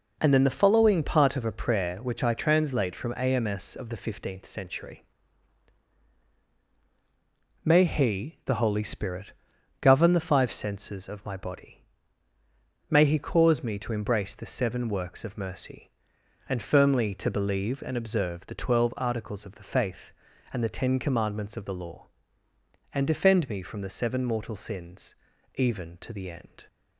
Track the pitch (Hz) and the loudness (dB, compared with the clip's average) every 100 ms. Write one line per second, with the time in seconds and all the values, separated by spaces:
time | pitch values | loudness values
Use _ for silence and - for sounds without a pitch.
0 | _ _ 147 135 135 - 196 220 220 185 | _ _ 4 6 4 4 4 6 6 4
1 | 143 160 139 131 113 - - 107 90 92 | 2 4 4 2 -4 -4 0 2 0 -2
2 | 123 117 123 117 - 156 151 127 92 - | -4 -2 0 0 0 0 2 0 -2 -2
3 | 117 - 131 127 110 98 - - 117 113 | -6 -2 0 0 0 -2 -6 -10 -8 -6
4 | - 104 104 95 - - 92 - - - | -6 -6 -8 -8 -10 -10 -8 -10 -10 -16
5 | _ _ _ _ _ _ _ _ _ _ | _ _ _ _ _ _ _ _ _ _
6 | _ _ _ _ _ _ _ _ _ _ | _ _ _ _ _ _ _ _ _ _
7 | _ _ _ _ _ _ 151 175 180 - | _ _ _ _ _ _ 4 4 4 2
8 | 127 98 131 - - 107 110 104 104 - | 2 0 -6 -8 -4 0 2 2 -2 -4
9 | 101 90 98 - _ _ _ _ 135 135 | -4 -6 -10 -20 _ _ _ _ 6 6
10 | 170 175 - 139 127 - 107 98 - 98 | 6 4 4 2 4 0 -2 -6 -8 -8
11 | 95 101 107 95 92 92 - - _ _ | -8 -10 -8 -8 -8 -10 -14 -20 _ _
12 | _ _ _ _ _ _ _ _ _ 151 | _ _ _ _ _ _ _ _ _ 4
13 | 147 147 - 170 165 151 120 101 - 107 | 4 2 0 4 4 4 -2 -6 -4 -4
14 | 104 113 95 - 110 - 120 123 120 98 | 0 -2 -2 -8 -6 -2 0 0 -2 -2
15 | 90 - 107 - 95 90 - - _ _ | -4 -8 -10 -6 -6 -6 -10 -10 _ _
16 | _ _ _ _ - 127 - 143 139 131 | _ _ _ _ -6 -4 2 4 6 4
17 | 107 98 120 104 101 98 101 135 - 123 | 0 -2 -2 0 0 0 -2 -4 -6 -6
18 | 117 110 90 85 - 101 - 120 120 - | -2 -2 -2 -4 -10 -8 0 2 2 0
19 | 127 117 - 104 98 - - 131 101 - | -4 -4 -6 -10 -10 -16 -4 -2 -2 -6
20 | - _ _ _ - 123 113 - 127 131 | -18 _ _ _ -8 -2 -2 0 0 0
21 | 143 120 107 104 104 - 101 92 87 - | 0 0 0 -2 -6 -6 -6 -6 -8 -12
22 | - _ _ _ _ _ _ _ _ 139 | -20 _ _ _ _ _ _ _ _ -2
23 | 139 156 190 190 135 101 87 107 95 - | 0 4 4 4 2 -6 -6 -6 -4 -2
24 | 117 127 123 113 - 104 - 95 85 92 | -2 -2 -2 -2 -4 -8 -6 -8 -8 -14
25 | - - _ _ _ - 127 98 85 87 | -16 -18 _ _ _ -2 -2 -2 -8 -10
26 | - 104 92 82 - - - _ _ | -10 -8 -8 -10 -16 -20 -20 _ _